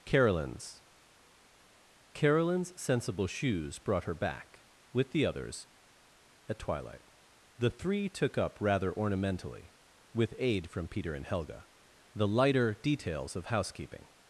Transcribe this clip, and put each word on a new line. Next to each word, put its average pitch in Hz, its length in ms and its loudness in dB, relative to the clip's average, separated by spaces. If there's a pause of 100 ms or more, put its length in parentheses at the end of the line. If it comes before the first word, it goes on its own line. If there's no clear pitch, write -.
Carolyn's 90 760 2 (1300)
carolyn's 165 680 2
sensible 104 480 0
shoes 90 520 -2
brought 92 260 0
her 85 100 -4
back, 73 460 -6 (300)
with - 200 0
the 143 140 4
others, 69 420 -4 (800)
at - 100 -4
twilight. 67 440 -6 (560)
The 117 120 2
three 202 400 -2
took - 260 -2
up 92 240 -2
rather 98 320 2
ornamentally 95 840 -2 (380)
(with 113 240 0
aid 104 320 0
from 85 200 -6
Peter 85 260 -4
and 67 100 -8
Helga) - 440 -6 (480)
the 104 100 2
lighter 120 480 4
details 85 640 -2
of 87 100 -6
housekeeping. - 640 -4 (200)